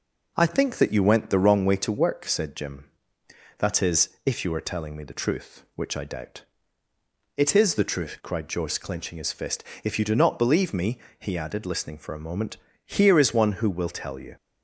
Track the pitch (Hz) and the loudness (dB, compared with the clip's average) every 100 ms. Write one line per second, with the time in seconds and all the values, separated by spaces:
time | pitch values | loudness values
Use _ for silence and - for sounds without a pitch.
0 | _ _ _ - - - 277 - - 107 | _ _ _ 0 2 4 0 2 2 4
1 | 135 113 - 95 101 104 95 98 - 107 | 4 4 4 4 6 6 4 2 -2 0
2 | 175 - - - 78 - 73 71 - _ | -2 -2 -6 -4 -4 -6 -10 -10 -18 _
3 | _ _ _ - - _ 104 - 92 82 | _ _ _ -20 -20 _ 0 2 2 2
4 | - _ - 123 87 80 - 85 78 76 | 0 _ -4 -2 -4 -4 -4 -6 -6 -10
5 | 69 - - 69 - - _ - 80 73 | -10 -4 -4 -4 -8 -20 _ -8 -6 -6
6 | 71 65 60 - _ _ _ _ _ _ | -6 -10 -10 -18 _ _ _ _ _ _
7 | _ _ _ - 143 196 208 110 98 - | _ _ _ 0 4 4 4 2 0 -2
8 | 78 - - 85 78 87 78 - - 85 | -6 -10 -6 -6 -4 -4 -4 -4 -6 -8
9 | - 82 78 - 78 - - - 110 - | -8 -8 -8 -6 -6 -6 -10 -6 -4 -2
10 | 104 113 117 - 120 165 185 92 92 123 | 0 4 2 2 2 2 0 -2 -2 -4
11 | - _ - 87 80 101 92 90 - 76 | -14 _ -6 -4 -4 -6 -4 -6 -6 -12
12 | - 78 80 90 107 - _ _ _ - | -10 -8 -6 -4 -4 -6 _ _ _ 2
13 | 202 170 135 117 107 98 107 87 85 - | 6 6 4 4 2 2 -2 0 -4 -4
14 | 78 67 64 - _ _ | -10 -10 -12 -18 _ _